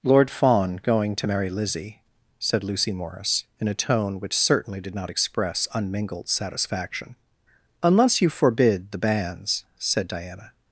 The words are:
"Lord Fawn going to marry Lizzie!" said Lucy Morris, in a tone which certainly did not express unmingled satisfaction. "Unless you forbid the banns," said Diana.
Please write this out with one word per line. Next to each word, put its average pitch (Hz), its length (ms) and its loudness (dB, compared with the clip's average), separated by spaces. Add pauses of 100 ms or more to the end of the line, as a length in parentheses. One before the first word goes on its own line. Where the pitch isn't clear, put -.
"Lord 135 280 6
Fawn 98 460 2
going 104 400 0
to - 100 -4
marry 98 240 0
Lizzie!" 101 520 -6 (380)
said - 240 0
Lucy 101 300 -2
Morris, 90 500 -6 (160)
in 110 80 -2
a 101 80 -2
tone 101 440 0
which 95 180 -6
certainly - 420 0
did 92 160 -10
not 92 160 -6
express - 640 -4
unmingled 98 540 -4
satisfaction. - 880 -6 (680)
"Unless 202 400 6
you 165 80 6
forbid 113 640 4
the 92 60 -8
banns," 98 640 -2 (120)
said - 300 -2
Diana. 90 460 -10 (200)